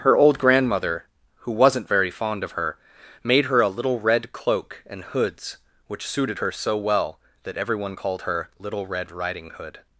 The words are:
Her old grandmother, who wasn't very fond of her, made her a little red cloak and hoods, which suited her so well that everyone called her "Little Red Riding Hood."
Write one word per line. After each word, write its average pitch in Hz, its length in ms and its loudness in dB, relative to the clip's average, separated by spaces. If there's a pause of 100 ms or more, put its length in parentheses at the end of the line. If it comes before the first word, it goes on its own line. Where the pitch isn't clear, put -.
Her 127 140 6
old 143 240 6
grandmother, 117 640 2 (360)
who 120 100 -6
wasn't 123 360 4
very 95 220 2
fond 107 340 -6
of 87 100 -10
her, 82 260 -6 (440)
made 135 240 2
her 131 140 2
a 107 80 4
little 120 320 -2
red 113 320 0
cloak - 540 -4
and 95 180 -14
hoods, - 540 -4 (300)
which - 200 -10
suited 123 320 -2
her 95 140 -2
so 107 260 -4
well 101 420 -2 (220)
that 92 160 -10
everyone 101 380 -4
called 95 300 -6
her 85 260 -4 (100)
"Little 101 280 -8
Red 90 220 -6
Riding 87 420 -8
Hood." 80 280 -14 (200)